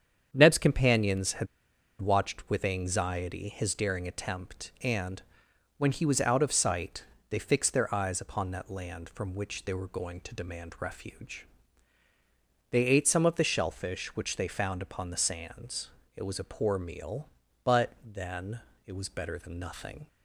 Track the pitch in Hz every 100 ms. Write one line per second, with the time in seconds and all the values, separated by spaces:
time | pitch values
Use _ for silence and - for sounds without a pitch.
0 | _ _ _ 131 160 - 156 - 127 113
1 | 101 95 95 - 110 _ _ _ _ -
2 | 95 98 - - - 104 101 92 90 95
3 | 90 90 87 90 98 - 104 - 101 92
4 | 90 - - 92 90 - - - 131 110
5 | 92 95 - - _ _ _ _ 143 -
6 | 156 127 - 120 143 - - 87 90 -
7 | - - _ 104 - 143 - 135 113 104
8 | 95 92 - - 92 92 - 95 87 85
9 | 85 - 98 92 101 - - 92 95 92
10 | 87 90 - 110 90 85 85 - 87 -
11 | - - - - - _ _ _ _ _
12 | _ _ _ _ _ _ _ 123 123 139
13 | - 170 165 165 156 - 80 - 92 92
14 | - - - - 92 - 98 92 98 -
15 | 90 87 - 82 82 - 123 - - -
16 | _ - 98 95 - - 110 95 87 -
17 | 76 117 - _ _ _ - 123 110 -
18 | 117 98 90 90 95 117 - _ - 95
19 | 98 - 87 85 87 85 87 - - -
20 | 151 _